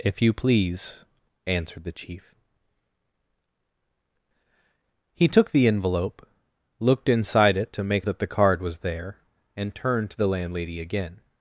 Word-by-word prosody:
"If 100 -1 -2
you 115 -1 +4
please," 100 -7 -1 0.4
answered 85 -3 -4
the 85 - -8
chief. 85 +2 -15 2.8
He 170 - +4
took 225 +5 +4
the 135 -5 +5
envelope, 95 -4 -1 0.5
looked 130 +3 +2
inside 110 -4 +4
it 100 +4 -3
to 100 - -5
make 100 -1 -1
that - - -5
the - - -1
card 95 -3 +3
was 85 -2 -6
there, 90 +3 -7 0.4
and 100 0 -6
turned 115 -1 -2
to - - -21
the 105 -2 +1
landlady 85 -2 -5
again. 85 +1 -7
100 Hz, 135 wpm, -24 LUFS, 90-110 Hz, 2.8 s, the